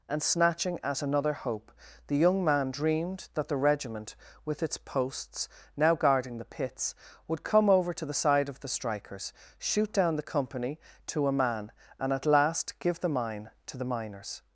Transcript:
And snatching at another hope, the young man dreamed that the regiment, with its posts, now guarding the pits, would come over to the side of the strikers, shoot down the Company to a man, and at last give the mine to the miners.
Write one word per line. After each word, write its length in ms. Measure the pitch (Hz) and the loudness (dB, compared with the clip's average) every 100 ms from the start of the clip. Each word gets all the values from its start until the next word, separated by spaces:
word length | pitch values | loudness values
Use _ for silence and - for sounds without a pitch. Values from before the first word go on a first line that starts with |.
| - | -4
And 120 | 151 | -4
snatching 580 | - 170 170 165 185 180 | -2 4 2 2 -4 -4
at 180 | 135 135 | -4 -2
another 320 | 143 143 147 | 0 0 0
hope, 380 | 143 131 110 - _ - - - | -2 -4 -4 -8 _ -20 -20 -2
the 100 | 143 | 2
young 260 | 170 190 | 4 4
man 280 | 175 143 135 | 2 2 0
dreamed 580 | 131 156 156 175 190 - | 0 0 2 -2 -6 -6
that 140 | - 143 | -6 -2
the 80 | |
regiment, 600 | 139 143 147 120 110 107 - - - | 2 2 2 -2 -8 -8 -16 -20 -10
with 180 | - 147 | -6 -4
its 160 | 156 - | -4 -6
posts, 720 | - 139 131 - - - - - - - | -4 -2 -2 -4 -12 -10 -10 -12 -16 0
now 180 | 156 | 2
guarding 420 | 165 147 135 127 117 | 4 4 2 0 -10
the 80 | |
pits, 480 | 117 - 131 - - - - - - | -10 -6 -6 -4 -8 -8 -20 -20 -6
would 160 | 160 | -6
come 260 | - 214 214 | 2 4 6
over 240 | 190 175 | 4 4
to 120 | 170 | -4
the 80 | 143 | -4
side 360 | 147 151 143 143 | 0 2 4 2
of 100 | 131 | -6
the 80 | 127 | -8
strikers, 640 | - 120 104 - 98 - - - _ | -4 -4 -4 -8 -12 -12 -14 -20 _
shoot 360 | - 208 214 | -2 0 0
down 240 | 196 170 156 | 2 2 0
the 60 | |
Company 560 | - 151 131 127 123 156 - - - | -2 -2 -2 -4 -4 -6 -14 -14 -6
to 200 | 156 139 | 0 2
a 40 | |
man, 400 | 135 127 110 104 _ - - | 2 0 0 -6 _ -20 -6
and 120 | 135 | -2
at 140 | 135 | 0
last 520 | 151 147 151 160 - - | 4 6 4 0 -8 -2
give 200 | 175 170 | -2 0
the 100 | 170 | -2
mine 420 | 139 117 107 107 _ - | 0 -2 -4 -10 _ -16
to 100 | 123 | -8
the 80 | |
miners. 560 | 123 120 110 98 - - _ | -4 -4 -6 -10 -14 -16 _